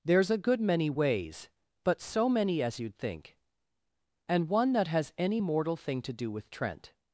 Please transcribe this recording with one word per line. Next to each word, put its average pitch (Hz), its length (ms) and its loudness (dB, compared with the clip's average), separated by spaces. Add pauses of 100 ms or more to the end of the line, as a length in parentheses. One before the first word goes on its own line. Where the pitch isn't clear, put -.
There's 180 280 4
a 220 60 2
good 240 220 2
many 170 300 2
ways, 123 600 -2 (340)
but - 180 0
so 226 260 0
many 196 360 2
as 120 160 -4
you'd 113 180 -8
think; 87 400 -8 (880)
and 175 220 2
one 240 240 2
that 208 140 2
has 160 300 0
any 208 240 0
mortal 160 360 0
thing 131 280 -4
to 131 100 -8
do 113 180 -4
with 107 180 -8
Trent. - 440 -8 (200)